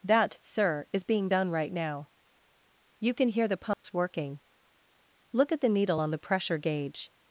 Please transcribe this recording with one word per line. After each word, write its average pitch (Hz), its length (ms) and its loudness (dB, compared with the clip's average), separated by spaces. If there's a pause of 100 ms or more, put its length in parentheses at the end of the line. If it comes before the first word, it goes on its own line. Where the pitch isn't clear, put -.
"That, 214 380 2
sir, 165 500 0
is 190 120 -2
being 208 260 0
done 185 240 2
right 160 220 -2
now. 151 380 -6 (880)
You 233 120 0
can 247 160 2
hear 220 200 2
the 196 80 0
pumps - 360 -6
working. 156 480 -2 (920)
Look 277 200 4
at 302 80 -2
the 247 80 2
needle 196 320 2
on 156 120 0
the 156 80 -2
pressure 180 380 -2
gauge. 151 540 -4 (200)